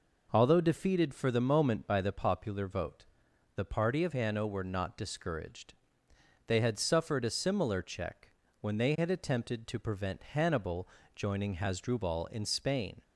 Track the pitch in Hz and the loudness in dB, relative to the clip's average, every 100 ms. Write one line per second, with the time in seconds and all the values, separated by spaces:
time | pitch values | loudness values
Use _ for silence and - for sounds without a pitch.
0 | _ _ _ 110 123 175 165 156 190 185 | _ _ _ 4 8 6 4 0 0 2
1 | 156 - 135 120 127 151 143 107 - 101 | 2 2 0 2 4 4 4 2 0 0
2 | 95 - 107 92 - 101 98 98 80 - | 0 0 0 0 -2 -4 -4 -2 -4 -8
3 | - _ _ _ _ - 98 - 110 143 | -20 _ _ _ _ -8 -4 0 2 2
4 | 175 135 110 104 107 98 92 92 90 - | -2 0 0 0 -2 -2 -2 -2 -4 -6
5 | 101 - 92 80 82 - - - _ _ | -10 -6 -6 -6 -8 -14 -20 -20 _ _
6 | _ - _ _ - 113 117 104 - 165 | _ -20 _ _ 0 2 2 0 2 2
7 | - 139 117 - 180 202 139 95 - - | 2 -2 0 -2 0 0 0 0 -2 -8
8 | 82 - - _ _ _ 107 107 123 156 | -8 -8 -20 _ _ _ -4 0 2 2
9 | 170 180 - 123 - 120 113 113 - 101 | 0 -2 0 -2 -2 -8 -6 -6 -4 -4
10 | 101 90 - 143 170 139 90 87 90 - | -4 -6 -6 0 2 2 0 -4 -6 -16
11 | - - 104 98 101 87 98 90 - 123 | -20 -6 -2 -2 -2 -2 -2 -2 -2 -2
12 | 92 82 85 113 104 - 135 139 90 - | 0 -2 -4 -6 -4 -2 -2 -2 -4 -10
13 | _ | _